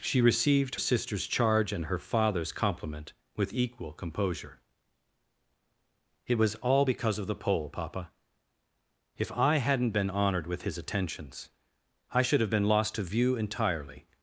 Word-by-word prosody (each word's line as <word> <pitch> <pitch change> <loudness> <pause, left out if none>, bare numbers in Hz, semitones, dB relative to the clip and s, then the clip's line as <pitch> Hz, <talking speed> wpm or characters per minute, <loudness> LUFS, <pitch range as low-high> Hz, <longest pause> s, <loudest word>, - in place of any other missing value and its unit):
She 130 - +2
received 135 +2 +4
sister's 115 -6 0
charge 110 -3 +2
and 85 -5 -3
her 90 +2 -2
father's 100 -6 0
compliment 75 -1 -3 0.2
with 100 -2 -2
equal 125 -11 -3
composure." 85 0 -4 1.7
It 120 -1 +2
was 110 -1 +3
all 130 +5 +3
because 120 -5 0
of 105 - -5
the 105 - -2
Pole, 85 -8 -1
papa. 90 -4 -7 1.1
If - - -3
I 155 +2 +3
hadn't 125 -4 +1
been 100 -2 +1
honored 95 -4 0
with 90 0 -4
his - - -4
attentions, 80 -7 -5 0.6
I 125 - +3
should 125 -2 +3
have 115 - +1
been 105 -1 +2
lost 110 +1 +2
to 105 - -1
view 120 +8 +1
entirely. 100 - -3
105 Hz, 150 wpm, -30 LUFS, 90-120 Hz, 1.7 s, received